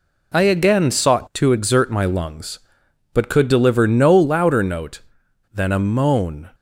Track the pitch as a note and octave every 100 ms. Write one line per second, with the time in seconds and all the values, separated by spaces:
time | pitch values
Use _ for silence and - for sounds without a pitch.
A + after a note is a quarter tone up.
0 | _ _ _ D#3+ G3 F3+ F#3 G#3 D3 -
1 | C#3 B2 - - C#3 A#2+ G2+ B2+ B2+ G#2+
2 | F#2+ F#2 D#2+ D#2 - - _ _ _ _
3 | _ A#2+ A2 D3 C3 B2+ B2+ A#2 A2+ A#2
4 | C#3+ F#3 C#3+ D#3+ F3 C3 F#2+ E2+ D#2 -
5 | _ _ _ _ _ G2+ F#2+ F#2+ G2+ A#2+
6 | C#3+ C3 F2 D2 D#2 _